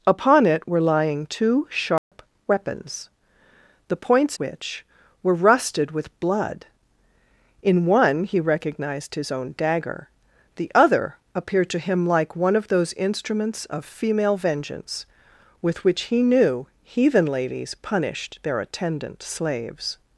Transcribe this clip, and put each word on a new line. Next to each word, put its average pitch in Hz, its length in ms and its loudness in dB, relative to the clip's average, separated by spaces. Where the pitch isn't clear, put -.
Upon 254 400 4
it 160 200 2
were 170 140 0
lying 156 460 0
two 240 420 0
sharp - 520 -4
weapons, - 600 -4
the 175 80 -2
points 269 400 0
which - 480 -10
were 185 120 2
rusted 175 580 2
with 151 280 -8
blood. 180 460 -2
In 180 220 4
one 175 400 4
he 190 160 -2
recognized 151 760 -4
his 147 140 -6
own 131 280 -6
dagger; 160 500 -4
the - 180 -8
other 247 440 4
appeared 180 360 0
to 180 80 -4
him 180 280 0
like 165 300 0
one 185 200 2
of 214 120 -2
those 175 260 0
instruments 214 720 -4
of 147 180 -8
female 208 540 0
vengeance, - 680 -4
with 170 240 -2
which 180 200 2
he 240 180 0
knew 208 440 4
heathen 240 440 2
ladies 127 480 -6
punished - 720 -6
their 127 180 -2
attendant - 600 -6
slaves. - 760 -6